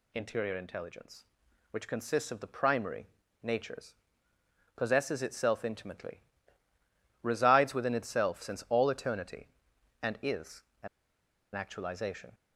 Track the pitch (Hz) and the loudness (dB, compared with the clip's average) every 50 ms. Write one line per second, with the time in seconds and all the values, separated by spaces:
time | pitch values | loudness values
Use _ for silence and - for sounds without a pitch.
0 | _ _ _ 117 107 - - 120 104 101 95 92 90 87 - 98 85 85 - - | _ _ _ -8 -8 -4 -4 -2 -2 -2 -2 -4 -6 -8 -8 -8 -8 -8 -12 -16
1 | - - - - _ _ _ _ _ _ _ _ _ _ - 151 - - - 110 | -18 -18 -20 -20 _ _ _ _ _ _ _ _ _ _ -8 -8 -4 -4 -6 -6
2 | - - 156 147 - - 123 104 - - - - - 135 139 123 104 92 67 53 | -2 2 0 0 2 0 -8 -8 -10 -12 -4 2 2 4 4 2 0 -4 -6 -8
3 | - - _ _ _ _ _ _ - 113 117 110 - - - - - - _ _ | -10 -14 _ _ _ _ _ _ -2 -2 -2 -2 -2 -8 -12 -12 -14 -18 _ _
4 | _ _ _ _ _ _ _ _ _ _ _ _ _ _ _ - 123 110 127 135 | _ _ _ _ _ _ _ _ _ _ _ _ _ _ _ -2 2 4 4 4
5 | 143 - 160 131 131 117 - - - 120 110 - - 113 110 - - 101 87 - | 4 2 -2 -2 -2 -4 -2 0 2 2 2 2 -2 -6 -6 -6 -10 -12 -12 -10
6 | - - - - _ _ _ _ _ _ _ _ _ _ _ _ _ _ _ _ | -10 -12 -12 -14 _ _ _ _ _ _ _ _ _ _ _ _ _ _ _ _
7 | _ _ _ _ - 117 117 110 123 123 131 139 143 139 - 131 120 123 120 117 | _ _ _ _ -2 -2 2 6 8 10 10 10 8 6 0 0 0 2 0 0
8 | 110 - - 120 104 92 87 - - - 101 95 - - 120 120 131 139 131 - | -2 0 2 2 2 2 0 -4 -8 -8 -8 -8 -2 2 4 4 4 4 2 0
9 | - 131 113 98 90 - - - - _ _ _ _ _ _ _ _ _ _ _ | -2 -2 -2 -2 -4 -8 -12 -14 -14 _ _ _ _ _ _ _ _ _ _ _
10 | - 113 107 - - 139 120 85 78 - - - _ _ _ _ - 101 _ _ | -4 -4 -4 -2 -4 -4 -4 -4 -6 -12 -18 -20 _ _ _ _ -16 -16 _ _
11 | _ _ _ _ _ _ _ _ _ _ - 98 95 - - 107 92 90 90 95 | _ _ _ _ _ _ _ _ _ _ -6 -6 -6 -6 -6 -6 -6 -6 -4 -2
12 | 110 98 - - - - - _ _ _ _ | -4 -4 -4 -6 -14 -18 -20 _ _ _ _